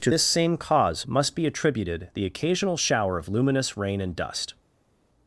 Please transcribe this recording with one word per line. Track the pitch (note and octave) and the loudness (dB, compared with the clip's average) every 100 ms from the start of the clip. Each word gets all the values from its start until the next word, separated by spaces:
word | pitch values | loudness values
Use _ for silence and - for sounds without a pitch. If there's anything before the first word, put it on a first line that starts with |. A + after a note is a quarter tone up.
To | B2+ | 4
this | D#3+ | 2
same | - E3+ E3+ E3 | 2 2 2 0
cause | - D3+ F#2+ - - | 2 4 4 0 -2
must | B2+ C#3+ - | 0 0 -2
be | D#3 | -2
attributed | - D#3+ A#2+ F2 E2+ F2 | 0 0 0 -4 -6 -6
the | - F#2+ | -4 -4
occasional | - D#3 F3+ G3 E3+ | -2 -2 0 0 0
shower | - B2 G2 F2+ | 0 2 2 0
of | D#2+ | -2
luminous | G#2+ C3+ C3+ C3 - | 0 2 2 -2 -2
rain | G2 G2 | -2 -2
and | F#2+ E2+ | -4 -4
dust. | E2+ - - - _ _ _ _ _ _ | -6 -6 -10 -12 _ _ _ _ _ _